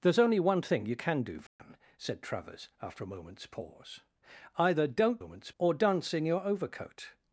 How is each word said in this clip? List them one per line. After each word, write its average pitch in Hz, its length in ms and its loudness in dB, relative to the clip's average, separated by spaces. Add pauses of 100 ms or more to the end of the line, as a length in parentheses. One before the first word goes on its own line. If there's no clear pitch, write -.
"'There's 180 180 6
only 233 200 6
one 185 220 4
thing 117 240 0
you 117 100 -2
can 151 260 0
do, 87 180 -4
Van,' - 380 -20 (180)
said - 280 -8
Travers - 460 -10 (120)
after 95 220 -10
a 98 100 -8
moment's 82 320 -14
pause. - 560 -14 (540)
'Either 165 320 2
don't 220 360 2
moment's, - 380 -16
or 175 160 2
dance 185 400 2
in 160 120 0
your 175 200 0
overcoat.' - 640 -6 (220)